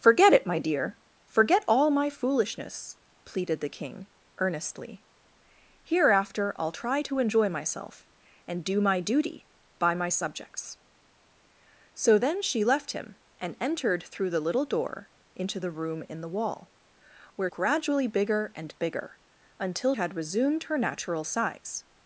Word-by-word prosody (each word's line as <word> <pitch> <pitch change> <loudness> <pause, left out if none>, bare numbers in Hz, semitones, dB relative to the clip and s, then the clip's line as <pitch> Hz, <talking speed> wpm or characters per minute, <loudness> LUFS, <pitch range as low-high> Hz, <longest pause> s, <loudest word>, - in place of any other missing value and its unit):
"Forget 360 +14 +10
it, - - +7
my - - 0
dear; - - -2 0.3
forget 345 - +5
all 275 +7 +6
my 285 0 +2
foolishness," 255 -5 -2 0.3
pleaded 180 -5 -3
the 145 - -3
King, 190 +5 -11 0.3
earnestly. 175 -4 -4 0.8
"Hereafter 200 - +3
I'll 160 0 -2
try 260 - -1
to 275 -2 -3
enjoy 225 -4 +4
myself 155 -5 -5 0.4
and 175 -2 -6
do 195 +2 +1
my 195 -2 +4
duty 275 - -1 0.3
by 175 -1 +4
my 175 0 -2
subjects." 175 - -4 1.1
So 220 -3 +6
then 300 - 0
she 235 - +1
left 285 +4 +2
him - - -10 0.2
and - - -6
entered 250 - 0
through 185 +2 -4
the 165 - +1
little 170 - 0
door 470 - -4 0.2
into 190 +1 -4
the 185 -1 -4
room 160 -1 -5
in 160 - -9
the 165 +1 -9
wall, 220 +2 -4 0.6
where 185 -2 -2
gradually 280 - +1
bigger 215 0 0
and 155 -1 -10
bigger 165 -1 -5 0.4
until 195 +8 0
had 180 -9 -2
resumed 235 - 0
her 310 - -2
natural 175 - -2
size. 230 +9 -3
210 Hz, 145 wpm, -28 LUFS, 175-275 Hz, 1.1 s, Forget